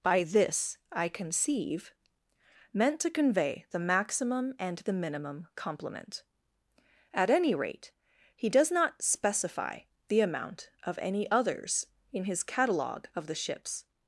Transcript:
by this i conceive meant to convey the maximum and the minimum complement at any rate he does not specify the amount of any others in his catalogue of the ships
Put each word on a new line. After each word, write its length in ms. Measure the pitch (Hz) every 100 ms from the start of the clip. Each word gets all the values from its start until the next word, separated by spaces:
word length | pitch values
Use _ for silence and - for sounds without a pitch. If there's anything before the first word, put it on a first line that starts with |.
by 200 | 180 180
this 540 | 165 208 - - - - _
i 180 | - 170
conceive 840 | - 165 165 - 277 - 165 - _ _ _ _ _ _ - _
meant 260 | 196 254 302
to 80 | 339
convey 560 | 320 285 185 143 - -
the 100 | 175
maximum 760 | 175 185 208 - 247 254 254 262
and 220 | 185 175
the 140 | -
minimum 540 | 190 170 147 147 143 170
complement 680 | - - 151 - - - - _ _ _ _ _ _ _ _ _
at 160 | - 190
any 240 | 320 339
rate 380 | 160 107 - - _ _ _ _
he 140 | _ 226
does 220 | 262 302
not 300 | 349 330 -
specify 800 | - - 208 214 175 - - - _ _ _
the 140 | 214
amount 500 | 202 147 - - - _
of 140 | - -
any 300 | - 202 -
others 580 | 226 240 - - - - _ _
in 140 | 214
his 180 | 185 180
catalogue 680 | - - 254 170 123 - -
of 120 | - 151
the 80 |
ships 500 | 156 - - - - - _